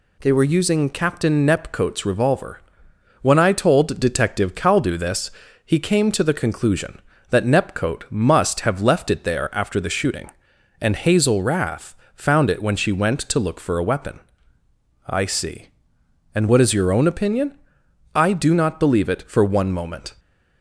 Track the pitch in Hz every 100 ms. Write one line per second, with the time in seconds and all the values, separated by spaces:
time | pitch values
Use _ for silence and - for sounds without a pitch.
0 | _ _ 139 135 139 170 180 160 143 -
1 | 175 - 160 151 143 160 - - 90 -
2 | 101 95 131 131 - - _ _ - _
3 | _ _ 127 151 180 196 180 139 156 117
4 | 127 - 110 - 95 - 180 202 101 85
5 | 85 95 - - - _ _ 160 - 208
6 | 214 - 156 143 117 - 113 90 - -
7 | _ _ _ 101 120 156 - - 82 -
8 | - 104 120 151 90 - 117 92 110 170
9 | - 98 87 78 73 101 104 104 90 -
10 | 139 - - _ _ _ _ _ 110 95
11 | 170 180 135 101 98 175 92 80 - -
12 | _ - - 151 131 87 104 101 - 95
13 | 104 139 - 143 92 - - 85 90 143
14 | - - _ _ _ _ _ _ _ _
15 | - 92 98 - 82 - - _ _ _
16 | _ _ _ 104 107 123 123 104 90 101
17 | 160 - 208 233 285 - _ _ _ _
18 | _ 156 170 185 143 170 160 - 156 117
19 | 87 92 - 120 104 101 95 90 85 82
20 | - - _ _ _ _